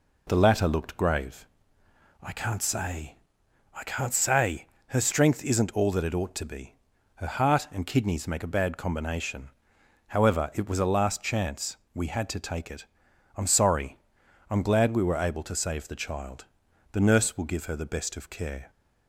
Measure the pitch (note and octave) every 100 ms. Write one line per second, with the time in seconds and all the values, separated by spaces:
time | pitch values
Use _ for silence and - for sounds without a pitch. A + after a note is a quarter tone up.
0 | _ _ - F2+ G#2 A2 F2+ D#2 - -
1 | F2+ D2+ B1+ - - _ _ _ _ _
2 | _ _ - - A2+ G#2 - F2 F#2 E2+
3 | D2 - _ _ _ _ _ - - -
4 | B2+ - - C3+ A2 D#2 - _ _ B2+
5 | - - D3+ C#3 A2 A2+ G#2 G#2 G2+ F#2
6 | E2 F2 F#2 - D2+ C#2+ C2 _ _ _
7 | _ _ F2+ - C3+ D3 - G2 F2 C3
8 | G2+ D#2+ - D#2+ E2+ G2 F#2 E2 F2+ D#2+
9 | D#2+ E2 - C#2 C2+ _ _ _ _ _
10 | _ G#2 A2 E2 D2+ - F#2+ F#2 F#2 G2
11 | G2+ - - A2+ E2+ C#2+ - - _ F2
12 | E2+ - A2 F#2+ - E2+ - C#2+ - _
13 | _ _ _ - F#2+ - G2+ D#2 C#2 -
14 | _ _ _ _ _ G#2 F#2+ G#2+ A2+ A2+
15 | F2+ D#2+ F2 D#2+ - D#2+ F2+ D#2 - D2+
16 | - D2 C2 C2 - _ _ _ _ G#2
17 | G#2 A2 - - D#2+ F2 - D2+ D2+ E2
18 | - - - - D#2 C2+ - _ _ _